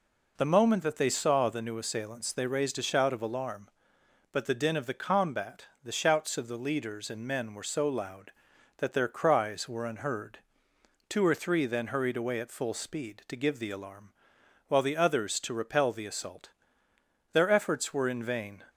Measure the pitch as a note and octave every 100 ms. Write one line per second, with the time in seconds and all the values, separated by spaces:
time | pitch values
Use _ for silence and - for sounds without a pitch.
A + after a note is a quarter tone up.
0 | _ _ _ - C#3+ F3+ A3+ G#3 D#3 -
1 | C3+ - D#3+ C#3 A#2 A#2 A2+ A2+ - A#2
2 | G#2+ A#2 - - B2+ C3+ C#3 C3+ A#2 C#3+
3 | C3+ B2 A2 B2+ C3 G#2 G#2 _ _ _
4 | _ _ _ C#3+ B2+ A#2+ D3+ D#3 B2 B2
5 | - G3 F3+ A2 G2+ C#3 - _ A#2+ -
6 | D#3+ D#3 - - A#2 A#2 C3+ D3+ A#2 G#2
7 | - A2 A#2+ C3+ A2+ G#2 - - D3 B2+
8 | F#2+ F#2+ G2 _ _ _ _ - C3+ C#3
9 | B2 - E3 C#3 G#2+ G2+ - A#2 A#2 A2
10 | C#3+ A2 A2 - _ _ _ _ _ _
11 | _ G#3 F3+ D3 - E3+ C3 A#2+ A#2 C#3
12 | B2+ A#2+ A#2 A#2+ A#2 - A#2+ G#2+ - D#3+
13 | A2+ G#2 - B2+ D3 C3 A2 G2 G2 G2
14 | G#2 _ _ _ _ _ _ C#3 C3+ D3+
15 | E3+ D3 G2+ - - A2+ A2 D3 C3+ A2
16 | G#2 - F#2+ F#2 - _ _ _ _ _
17 | _ _ _ D#3+ F3+ G#3 - D3+ - C#3+
18 | B2+ B2 A2+ A#2+ G#2 G2+ -